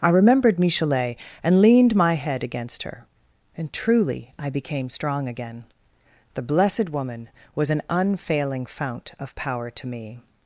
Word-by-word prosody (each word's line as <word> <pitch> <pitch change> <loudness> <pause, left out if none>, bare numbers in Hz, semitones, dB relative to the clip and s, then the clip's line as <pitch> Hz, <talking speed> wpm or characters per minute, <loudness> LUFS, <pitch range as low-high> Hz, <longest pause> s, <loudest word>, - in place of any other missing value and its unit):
I 170 - +4
remembered 220 +3 +5
Michelet 150 -8 +1 0.3
and 180 +3 +5
leaned 240 +2 +7
my 170 -3 +4
head 140 -3 -4
against 120 -1 -3
her; - - -13 0.5
and 160 -2 -7
truly 220 - 0
I 145 - -5
became 135 -1 -6
strong 140 +1 -3
again. 120 -1 -10 0.7
The - - -6
blessed 185 - +2
woman 125 -6 -7 0.3
was 150 0 0
an 155 -1 0
unfailing 160 -8 -2
fount 130 0 -8
of 140 -1 -11
power 120 -3 -6
to 125 +2 -10
me. 120 -1 -11
145 Hz, 150 wpm, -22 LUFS, 125-180 Hz, 0.7 s, leaned